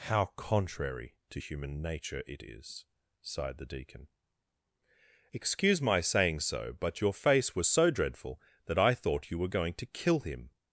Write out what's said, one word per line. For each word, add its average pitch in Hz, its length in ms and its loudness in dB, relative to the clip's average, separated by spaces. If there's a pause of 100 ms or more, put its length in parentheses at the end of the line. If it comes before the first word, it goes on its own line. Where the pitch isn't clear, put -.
"How 104 200 4
contrary 69 880 -2 (160)
to - 100 -8
human 71 440 -6
nature 80 440 -6
it - 160 -12
is!" 55 440 -16 (360)
sighed 67 360 -6
the 67 80 -10
deacon. 65 420 -12 (1300)
"Excuse 190 480 2
my 104 200 4
saying 85 400 2
so, 60 320 -4
but 85 280 -4
your 101 140 2
face 135 400 4
was 87 120 0
so 165 280 4
dreadful 69 480 -4 (260)
that 85 120 0
I 120 180 6
thought - 340 -2
you 85 80 -2
were 90 80 0
going 87 280 0
to - 120 -10
kill - 320 0
him." 62 320 -8 (220)